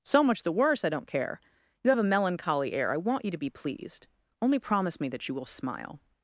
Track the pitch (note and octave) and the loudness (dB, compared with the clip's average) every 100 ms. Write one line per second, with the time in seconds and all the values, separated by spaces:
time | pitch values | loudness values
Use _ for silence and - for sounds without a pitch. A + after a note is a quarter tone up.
0 | - C#4 C#4+ A3 F3 E3+ D4 C#4+ E3+ D3+ | 4 4 6 2 0 2 2 2 0 -2
1 | - C#3 B2 - _ _ _ _ B3 B3 | -4 -4 -4 -8 _ _ _ _ 2 4
2 | G3+ G3 F#3+ F3+ F3 C#3+ C3+ C#3 A2 C#3+ | 4 4 2 0 0 0 0 0 0 -2
3 | G3 C4 G3+ E3 C#3 - D3 - - - | -2 -2 -4 -4 -6 -6 -8 -8 -12 -16
4 | - _ _ _ B3 C#4 - G3+ F#3 - | -20 _ _ _ 0 0 2 0 0 -2
5 | C#3 B2 - C3+ B2+ - B2+ G2+ A1+ D3+ | -6 -6 -6 -8 -8 -8 -6 -8 -12 -16
6 | _ _ | _ _